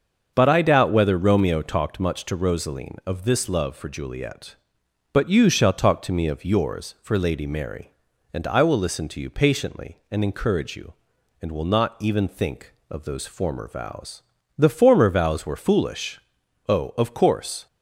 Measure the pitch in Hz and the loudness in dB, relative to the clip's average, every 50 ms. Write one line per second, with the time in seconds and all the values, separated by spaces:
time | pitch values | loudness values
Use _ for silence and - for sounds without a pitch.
0 | _ _ _ _ _ _ _ 123 127 135 151 170 165 156 147 135 117 82 104 110 | _ _ _ _ _ _ _ 2 4 4 4 2 4 4 4 4 4 4 4 4
1 | 104 98 95 87 90 101 101 98 98 90 82 78 76 - - 85 76 76 - - | 4 4 2 2 4 4 4 4 4 2 2 0 -2 -2 -2 -2 -2 -2 -4 -4
2 | 95 90 80 - - - 98 82 92 90 87 82 - 80 69 65 - - - - | -4 -4 -4 -4 -8 -8 -6 -2 0 0 0 0 -4 -8 -8 -10 -12 -14 -16 -12
3 | _ 92 95 92 92 117 127 120 - - 92 82 76 67 - - - 76 69 76 | _ -8 -8 -4 -2 -2 -2 -2 -2 -2 -2 -2 -2 -2 -6 -10 -12 -12 -10 -10
4 | 71 65 62 64 64 57 50 - - - - _ _ _ _ _ _ _ _ _ | -10 -8 -8 -10 -10 -10 -12 -14 -20 -20 -20 _ _ _ _ _ _ _ _ _
5 | _ _ _ 139 139 160 190 233 240 185 - - 120 95 95 - - 104 85 - | _ _ _ 0 2 4 4 4 6 4 4 4 2 2 2 4 2 2 2 2
6 | - - 92 85 82 78 73 - - 87 104 98 78 62 50 - - - - _ | -2 -2 -2 0 0 0 -2 -4 -2 0 0 0 0 -2 -6 -10 -12 -16 -20 _
7 | _ - 110 98 90 87 82 71 73 71 73 76 71 57 50 - - _ _ _ | _ -4 -2 0 0 0 -2 -2 -4 -6 -6 -6 -6 -8 -10 -14 -16 _ _ _
8 | _ _ _ _ _ _ - 85 87 - 78 123 151 165 151 110 92 87 - - | _ _ _ _ _ _ -10 -6 -6 0 2 2 2 2 2 0 0 -2 -4 -6
9 | 82 73 - - 67 64 _ - 143 143 139 - - - - - - - - _ | -8 -8 -8 -10 -10 -10 _ 2 2 2 2 0 -4 -8 -10 -12 -14 -16 -16 _
10 | _ _ 104 104 104 101 98 - - 123 98 82 69 - - - 50 - - _ | _ _ -4 -2 -2 -2 -4 -2 -2 -2 -2 -2 -4 -6 -12 -14 -16 -16 -20 _
11 | _ _ _ _ _ _ _ _ - 82 78 76 80 87 101 110 117 - - _ | _ _ _ _ _ _ _ _ -10 -8 -6 -4 -2 0 2 2 0 0 -4 _
12 | 107 107 104 104 98 90 - - 104 76 64 - - - _ _ _ _ - 76 | -4 -2 0 0 -2 -2 -2 -4 -4 -4 -4 -10 -18 -20 _ _ _ _ -12 -10
13 | 73 73 69 67 - - - - 95 82 67 60 55 55 - 65 58 53 - 50 | -8 -8 -8 -8 -10 -14 -8 -6 -4 -4 -4 -6 -10 -10 -10 -10 -10 -10 -12 -14
14 | - - - - _ _ _ _ _ _ _ - 143 156 - - 240 262 254 185 | -16 -18 -20 -20 _ _ _ _ _ _ _ 2 2 2 6 6 6 8 8 8
15 | 117 98 87 92 82 80 78 76 - 78 73 - - - 208 190 98 - - - | 6 6 4 2 2 2 0 -2 -4 -8 -10 -4 0 0 2 2 0 -2 -6 -8
16 | - - - - _ _ _ _ _ _ _ _ _ - 104 85 69 - - - | -10 -10 -12 -16 _ _ _ _ _ _ _ _ _ 0 0 0 0 -4 -2 -2
17 | 117 - - - 185 160 - - - - - - - _ _ _ | -2 -2 0 2 2 2 2 0 -6 -12 -14 -14 -16 _ _ _